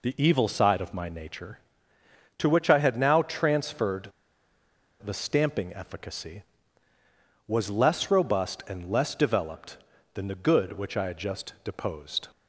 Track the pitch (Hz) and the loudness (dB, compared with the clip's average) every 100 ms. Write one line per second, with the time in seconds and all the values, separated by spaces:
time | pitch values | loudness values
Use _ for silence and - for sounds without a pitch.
0 | 120 - 151 135 107 - 101 95 90 92 | -6 0 2 4 2 4 4 4 -2 -6
1 | 87 82 80 - - 110 _ _ _ _ | -6 -8 -10 -12 -14 -16 _ _ _ _
2 | _ _ _ - 151 165 160 147 147 117 | _ _ _ -2 2 2 6 6 6 2
3 | 135 160 156 - 156 147 - - 104 95 | 4 4 2 0 2 2 0 -2 -2 -2
4 | - _ _ _ _ _ _ _ _ _ | -8 _ _ _ _ _ _ _ _ _
5 | 104 98 - 143 151 - 90 92 87 - | -10 -8 -2 0 2 -2 -6 -10 -12 -12
6 | - - 82 90 _ _ _ _ _ _ | -12 -12 -12 -16 _ _ _ _ _ _
7 | _ _ _ _ - 113 101 104 135 - | _ _ _ _ -2 0 0 4 4 2
8 | - 196 143 98 92 - - 92 87 113 | 2 2 4 0 0 -8 -10 -10 -2 -2
9 | 143 - 143 110 80 80 - - _ _ | -2 0 2 2 -2 -12 -16 -20 _ _
10 | _ - 98 92 143 156 92 - 101 110 | _ -8 -6 -2 2 2 2 -6 -4 -4
11 | 95 85 101 95 - - - - 101 78 | -4 -4 -6 -6 -10 -10 -10 -6 -8 -8
12 | 71 - - _ | -8 -10 -10 _